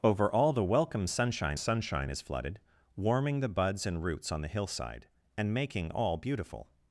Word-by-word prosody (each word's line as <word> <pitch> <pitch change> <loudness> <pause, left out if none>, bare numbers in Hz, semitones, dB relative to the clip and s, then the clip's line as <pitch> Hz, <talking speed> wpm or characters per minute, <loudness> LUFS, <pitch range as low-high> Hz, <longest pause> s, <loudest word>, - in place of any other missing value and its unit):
Over 105 -2 +5
all 150 +2 +6
the 120 -8 +2
welcome 115 - +3
sunshine 90 - 0
sunshine 85 -5 -1
is 70 - -4
flooded, - - -6 0.3
warming 130 +8 +2
the 130 - +1
buds 95 0 0
and 85 -4 -3
roots 85 -5 -3
on 75 -1 -3
the 75 - -5
hillside, 95 - -5 0.3
and 105 0 0
making 120 - -1
all - - 0
beautiful. - - -5
105 Hz, 175 wpm, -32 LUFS, 85-120 Hz, 0.3 s, all